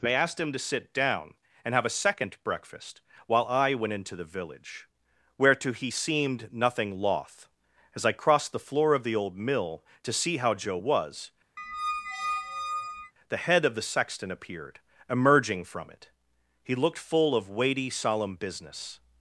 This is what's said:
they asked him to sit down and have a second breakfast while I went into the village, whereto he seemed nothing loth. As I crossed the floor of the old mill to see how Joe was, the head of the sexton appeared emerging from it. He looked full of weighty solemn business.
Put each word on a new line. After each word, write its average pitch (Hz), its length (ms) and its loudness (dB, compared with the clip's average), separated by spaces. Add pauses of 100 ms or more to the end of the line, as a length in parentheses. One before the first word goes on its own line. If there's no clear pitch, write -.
they 120 120 2
asked 156 260 0
him 156 140 -2
to 131 60 -4
sit - 340 -6
down 110 400 0 (300)
and 117 100 -2
have 123 120 4
a 117 40 2
second - 540 0
breakfast - 580 -6 (260)
while 117 180 4
I 135 280 2
went 110 200 0
into 101 220 -6
the 87 80 -8
village, 82 640 -10 (500)
whereto 135 360 6
he 123 180 -4
seemed 135 600 -2
nothing 113 480 0
loth. 95 480 -2 (480)
As 120 100 -6
I 113 60 6
crossed 147 400 4
the 110 80 -4
floor 151 340 2
of 131 100 2
the 117 120 0
old 98 220 -2
mill 101 460 -2 (200)
to 120 100 -4
see 170 240 0
how 120 160 2
Joe 95 240 -2
was, 90 560 -2 (2000)
the - 80 -4
head 170 280 2
of 120 100 0
the 107 80 -4
sexton - 480 -4
appeared 85 500 -12 (300)
emerging 127 540 4
from 80 260 -12
it. - 200 -20 (540)
He 127 100 -2
looked 147 240 0
full 156 380 2
of 98 140 -2
weighty 127 400 -2
solemn 107 460 -2
business. - 640 -10 (200)